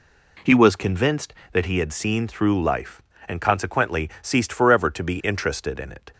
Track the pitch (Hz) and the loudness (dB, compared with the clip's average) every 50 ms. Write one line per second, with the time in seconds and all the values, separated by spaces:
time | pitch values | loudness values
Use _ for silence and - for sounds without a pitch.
0 | _ _ _ _ _ _ _ - - - 131 123 117 104 95 - - 101 92 90 | _ _ _ _ _ _ _ -4 0 2 6 8 8 6 6 4 -4 -4 0 2
1 | 120 147 151 143 - - - - - - - 92 85 85 90 90 82 76 - - | 0 0 0 -2 -6 -12 -18 -20 -20 -4 -4 -2 -2 0 -2 -2 -2 -4 -6 -6
2 | - 107 107 113 117 110 - - 107 104 101 92 82 78 67 60 - - - - | -4 -4 -2 -2 -4 -6 -4 0 0 2 2 2 0 0 -2 -2 -6 -14 -20 -20
3 | _ _ _ _ - - 92 87 - 101 101 98 - 92 - 135 120 - 85 82 | _ _ _ _ -12 -10 -10 -2 0 0 0 0 -4 -4 -2 -2 -2 0 -2 -6
4 | 78 78 - - - - - 127 110 - - - 123 123 120 104 87 78 - - | -6 -6 -12 -14 -8 -2 0 0 0 -2 -2 2 4 4 4 4 2 -2 -4 -4
5 | 90 82 90 87 - 104 104 95 - 78 69 - - - 65 62 67 - - - | -6 -4 -4 -4 -4 -4 -4 -2 -4 -4 -4 -4 -6 -8 -8 -8 -12 -12 -14 -18
6 | _ - _ | _ -20 _